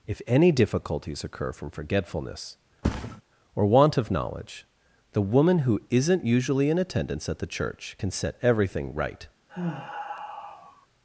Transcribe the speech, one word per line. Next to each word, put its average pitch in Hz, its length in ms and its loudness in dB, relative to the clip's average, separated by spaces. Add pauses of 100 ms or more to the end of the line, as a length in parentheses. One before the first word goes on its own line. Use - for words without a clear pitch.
If 104 200 -6
any 156 240 6
difficulties 85 720 0
occur - 280 -6
from 71 200 -10
forgetfulness, 78 840 -4 (1000)
or 104 100 2
want 135 320 6
of 113 120 -2
knowledge, - 560 -6 (460)
the 107 100 0
woman 147 380 4
who 123 200 2 (100)
isn't 156 340 2
usually 131 460 2
in 165 80 0
attendance 82 500 -4
at 80 100 -4
the - 80 -6
church - 520 -8
can 95 120 -4
set - 320 -4
everything 92 540 0
right. 73 340 -6 (1800)